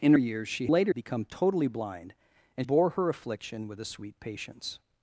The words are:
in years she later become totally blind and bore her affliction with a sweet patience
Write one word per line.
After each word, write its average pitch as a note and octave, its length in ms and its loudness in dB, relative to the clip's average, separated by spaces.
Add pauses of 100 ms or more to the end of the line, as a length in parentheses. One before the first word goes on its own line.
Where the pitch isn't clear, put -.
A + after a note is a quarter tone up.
in D3 140 8
years A2 320 0
she - 200 -4
later F#3 280 4
become A#2 320 -4
totally F#3 420 0
blind G2 460 -6 (420)
and B2+ 100 -4
bore D3 300 2
her F#3 180 0
affliction A2 580 -8
with G#2 140 -12
a A2 40 -8
sweet - 360 -14
patience - 580 -12 (240)